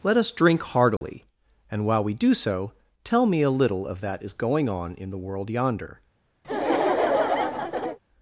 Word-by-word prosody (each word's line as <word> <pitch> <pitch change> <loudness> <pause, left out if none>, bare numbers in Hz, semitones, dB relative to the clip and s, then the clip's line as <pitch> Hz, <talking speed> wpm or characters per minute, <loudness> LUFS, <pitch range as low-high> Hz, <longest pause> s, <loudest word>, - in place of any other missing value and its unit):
Let 210 +4 +4
us 230 -1 +3
drink 165 -6 +4
heartily, 125 -4 +1 0.4
and 105 -1 -3
while 110 -1 +2
we 105 0 -3
do 250 +2 +4
so, 100 - -2 0.3
tell 240 +1 +3
me 165 -7 +3
a 140 - +3
little 120 -8 +1
of 90 0 -8
that 100 -2 -6
is 100 -2 -10
going 140 +7 0
on 90 -4 -5
in 95 +1 -11
the 100 - -8
world 95 +2 -7
yonder." 120 -3 -3
110 Hz, 160 wpm, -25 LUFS, 95-155 Hz, 0.4 s, Let